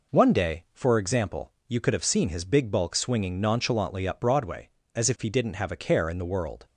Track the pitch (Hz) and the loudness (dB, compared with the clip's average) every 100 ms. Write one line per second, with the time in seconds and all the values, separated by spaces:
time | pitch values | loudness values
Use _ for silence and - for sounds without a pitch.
0 | _ 143 254 120 85 80 _ _ 131 113 | _ 4 6 6 2 -2 _ _ 2 2
1 | 92 123 98 76 - _ _ 117 - 101 | 2 -2 -2 -6 -10 _ _ -2 0 0
2 | - 214 165 85 92 139 117 95 87 - | 0 0 0 -4 0 0 2 -2 0 -4
3 | - 120 92 90 107 117 - 113 92 98 | -2 -2 -2 -2 0 0 0 -2 -2 -4
4 | 92 - 120 143 90 62 - _ _ - | -6 -2 0 0 -2 -12 -14 _ _ -2
5 | 117 120 113 127 117 92 90 87 - 151 | -2 -2 -2 -2 -2 -4 -6 -6 0 0
6 | 80 90 87 95 78 55 - | 2 -4 -2 -2 -4 -8 -18